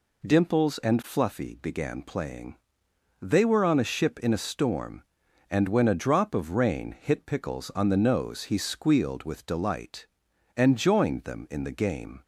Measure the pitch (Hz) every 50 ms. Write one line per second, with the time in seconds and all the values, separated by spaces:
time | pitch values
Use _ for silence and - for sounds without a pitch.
0 | _ _ _ _ - - 147 165 175 - 170 156 156 151 139 - - 113 117 113
1 | - - - 147 127 98 - - 71 60 57 - - 82 73 - 78 65 60 65
2 | - - - 95 80 69 62 60 60 64 - _ _ _ _ _ _ _ _ _
3 | _ _ _ _ - 92 123 180 226 226 220 214 196 175 160 139 117 - - -
4 | 165 151 - - - 120 110 104 - - - - 156 123 92 67 58 57 53 57
5 | _ _ _ _ _ _ _ _ _ _ 101 101 101 95 101 120 120 113 98 80
6 | - 127 147 175 214 208 - 104 80 78 87 117 127 110 78 65 57 60 - -
7 | - - 151 - _ - 147 135 - 69 64 65 64 - - 95 101 101 95 95
8 | 107 123 123 82 64 57 58 - - - 107 95 - - - - - 156 151 131
9 | 85 67 67 - - 78 73 - - - 87 82 92 104 87 60 58 _ - -
10 | - _ _ _ _ _ _ _ _ _ _ - 127 135 131 110 - 170 208 214
11 | 156 85 67 62 - - 62 57 57 - 73 76 67 71 65 - 107 101 80 65
12 | 57 53 62 65 _